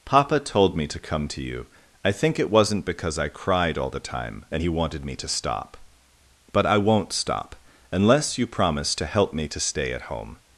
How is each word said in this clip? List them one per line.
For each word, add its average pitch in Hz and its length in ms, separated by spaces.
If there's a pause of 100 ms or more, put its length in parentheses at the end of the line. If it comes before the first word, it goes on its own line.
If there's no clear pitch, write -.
"Papa 143 340
told 98 360
me 78 120
to 82 120
come 76 300
to - 120
you; 62 260 (360)
I 101 80
think 156 280
it 104 120
wasn't 104 340
because 85 320
I 76 120
cried 87 480
all 67 120
the 67 100
time 57 520
and 80 100
he 87 80
wanted 80 360
me 67 120
to - 120
stop. - 480 (720)
But 101 140
I 98 140
won't 104 340
stop, - 420 (360)
unless 113 480
you 123 80
promise 76 500
to 85 100
help 101 260
me 78 160
to - 100
stay 65 340
at 60 100
home. 55 360 (180)